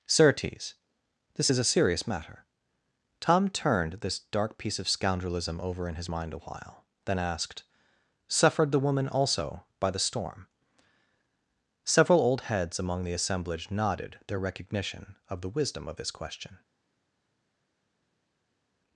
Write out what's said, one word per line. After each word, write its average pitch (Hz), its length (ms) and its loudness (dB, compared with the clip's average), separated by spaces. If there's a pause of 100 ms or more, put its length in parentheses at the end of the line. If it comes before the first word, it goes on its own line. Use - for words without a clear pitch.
"Certes - 640 4 (640)
this 143 160 0
is 127 100 4
a 120 140 0
serious 107 340 2
matter." - 380 -8 (720)
Tom 190 300 4
turned 92 460 2
this - 260 -6
dark - 360 -2
piece - 220 -6
of 95 80 -6
scoundrelism 90 720 -2
over 90 300 -4
in 85 80 -6
his 82 120 -8
mind 82 280 -4
a 78 40 -10
while, - 460 -14 (220)
then 95 120 0
asked 87 440 -4 (680)
"Suffered 156 440 4
the 139 120 2
woman 139 240 0
also 87 560 -2 (160)
by 95 100 2
the 92 80 -6
storm?" - 500 -6 (1300)
Several 165 380 6
old 123 220 2
heads 90 360 -2
among 90 260 -2
the 87 100 -2
assemblage 85 560 -4
nodded 98 560 -2
their 101 120 -4
recognition 92 760 -6 (120)
of 90 120 -6
the 92 80 -6
wisdom 107 400 -4
of 80 80 -8
this - 160 -8
question. - 480 -12 (2500)